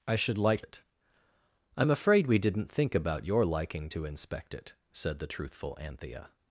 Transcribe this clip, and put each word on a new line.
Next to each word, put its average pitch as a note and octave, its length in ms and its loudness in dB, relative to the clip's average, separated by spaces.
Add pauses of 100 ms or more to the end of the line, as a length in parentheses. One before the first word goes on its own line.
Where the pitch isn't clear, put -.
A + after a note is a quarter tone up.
I A2+ 80 2
should A2 220 0
like G#2+ 260 4
it." - 240 -16 (920)
"I'm C#3 140 2
afraid G3 380 4
we A2+ 100 6
didn't G#2 320 0
think C#3+ 240 0
about D#2+ 300 0
your G#2 200 2
liking D#2+ 460 -2
to D#2+ 140 -6
inspect - 500 -8
it," - 200 -14 (180)
said D2 280 -4
the D2+ 60 -4
truthful - 540 -8
Anthea. - 520 -12 (180)